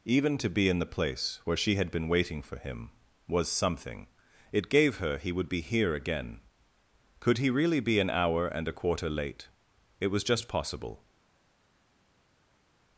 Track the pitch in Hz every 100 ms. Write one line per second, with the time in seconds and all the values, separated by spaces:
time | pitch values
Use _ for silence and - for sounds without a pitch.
0 | - 131 147 143 104 104 95 87 82 -
1 | 78 64 - - - 85 - 98 87 85
2 | 80 87 90 76 - - 69 60 57 -
3 | _ _ - 85 80 - 95 80 60 52
4 | 50 _ _ - - 104 - 143 151 -
5 | 82 71 87 87 80 87 78 113 98 73
6 | 78 76 60 57 - _ _ _ _ _
7 | _ _ 120 120 135 127 165 156 110 107
8 | 95 90 87 82 87 80 82 - 90 82
9 | 85 76 71 - - _ _ _ _ _
10 | 101 101 - 113 - 85 76 67 58 55
11 | _ _ _ _ _ _ _ _ _ _
12 | _ _ _ _ _ _ _ _ _